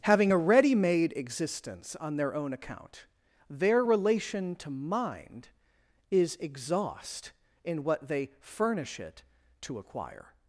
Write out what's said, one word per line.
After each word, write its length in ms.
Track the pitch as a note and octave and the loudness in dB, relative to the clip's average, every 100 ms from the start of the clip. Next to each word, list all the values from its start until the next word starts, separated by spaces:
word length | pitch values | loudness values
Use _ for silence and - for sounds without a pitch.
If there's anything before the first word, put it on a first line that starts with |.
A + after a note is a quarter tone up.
Having 300 | - G#3 G3 | 6 6 6
a 80 | F#3 | 4
ready 360 | E3 A#3+ C#4+ | 6 6 6
made 380 | A#3+ F3+ E3+ E3 | 4 4 4 2
existence 800 | - B2 - D#3+ - - F#2 - - | -2 -8 -6 -6 -6 -10 -14 -14 -10
on 200 | D#3 D3 | -6 -2
their 180 | C#3+ | -2
own 180 | D3+ C#3+ | -2 -6
account, 540 | C3 - A#2 - - - _ _ _ _ | -8 -10 -14 -14 -20 -20 _ _ _ _
their 340 | C#3+ F#3+ A#3+ | 0 4 4
relation 720 | A#3+ G#3+ G3+ A3+ - G#3 F3+ F3 | 4 4 4 2 0 -4 -4 -6
to 120 | D#3+ | -8
mind 800 | C3+ D3 G#3+ A3 F2+ - A#2 - _ _ _ _ _ _ | -6 -4 -2 -4 -8 -14 -18 -20 _ _ _ _ _ _
is 260 | F#3+ E3+ - | 2 2 -2
exhaust 920 | D#3+ C3+ B2+ F3+ E3+ - - - - _ _ _ | -10 -10 -4 -2 -2 -8 -14 -14 -14 _ _ _
in 200 | F3 E3 | -6 -4
what 240 | C#3+ D#3 C#3 | -2 -2 -2
they 220 | C#3+ C3+ _ | -4 -4 _
furnish 600 | - - A3 G#3+ C3+ - | -20 -2 -2 0 -6 -10
it 240 | E2 - _ _ _ _ | -12 -14 _ _ _ _
to 180 | - A#2 | -10 -10
acquire. 560 | - C3 C2+ - G1+ _ | -8 -10 -10 -12 -20 _